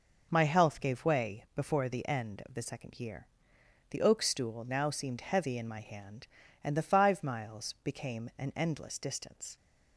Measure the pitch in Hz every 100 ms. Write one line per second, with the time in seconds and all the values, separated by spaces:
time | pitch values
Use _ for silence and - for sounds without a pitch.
0 | _ _ _ 165 156 175 160 - 139 123
1 | 160 143 110 104 - - 135 151 127 120
2 | - 139 113 98 - 127 - 117 - -
3 | 117 82 - _ _ _ _ _ _ -
4 | - 220 - - 117 113 120 131 147 -
5 | 135 120 - 190 147 120 113 107 107 104
6 | 98 107 - - - _ 151 147 - 196
7 | 202 190 143 117 107 107 - - - -
8 | 135 113 117 - 120 - 139 139 - -
9 | 139 - - - - - _ _ _